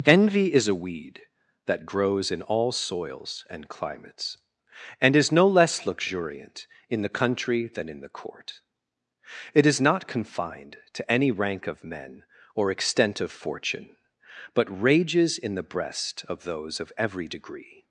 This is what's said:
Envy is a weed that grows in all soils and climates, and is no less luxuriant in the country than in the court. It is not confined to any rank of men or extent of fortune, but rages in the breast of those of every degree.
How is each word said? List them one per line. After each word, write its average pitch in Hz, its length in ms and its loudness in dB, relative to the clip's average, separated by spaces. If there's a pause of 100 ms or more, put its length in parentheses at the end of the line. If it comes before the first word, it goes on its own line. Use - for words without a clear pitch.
Envy 196 480 6
is 120 140 4
a 101 80 2
weed 85 460 -10 (460)
that 85 180 -2
grows 98 460 0
in 85 100 -4
all 113 300 0
soils 73 800 -8
and 78 180 -14
climates, - 720 -10 (640)
and 131 160 4
is 147 160 6
no 170 160 8
less 175 380 4
luxuriant 85 800 -6 (240)
in 110 140 -2
the 101 60 -2
country 120 580 0
than 82 200 -8
in 73 140 -12
the 69 80 -16
court. - 520 -16 (920)
It 147 120 8
is 143 140 4
not 156 280 4
confined 76 680 -6 (160)
to - 180 -8
any 131 180 4
rank 98 380 -2
of 78 160 -8
men 69 400 -14 (320)
or 101 160 2
extent - 500 0
of 87 100 -4
fortune, - 640 -10 (580)
but 101 280 -2
rages 160 560 2
in 104 180 -6
the 90 80 -4
breast - 640 -8
of 87 160 -8
those 80 360 -8
of 82 180 -10
every 92 300 -4
degree. 73 500 -14 (120)